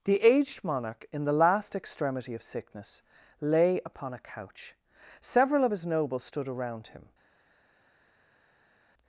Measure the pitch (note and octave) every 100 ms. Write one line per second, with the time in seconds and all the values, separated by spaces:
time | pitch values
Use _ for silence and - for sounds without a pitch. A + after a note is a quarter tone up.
0 | - G3 A3+ C4+ C#4 - F3+ C3+ A#2 A2+
1 | - D3 D3 D3+ E3 G3+ - G3 - -
2 | C#3+ C3 - A2+ - A#2+ - G#2 G2+ -
3 | _ - - _ D3 D#3 F3+ F#3 - -
4 | C3+ B2 - - G2 - - _ _ _
5 | - - - B3 C4 C#4+ B3 G3+ E3+ D#3+
6 | C#3+ B2+ - D3+ C3+ B2 B2 A2+ A2+ -
7 | - _ _ _ _ _ _ _ _ _
8 | _ _ _ _ _ _ _ _ _ _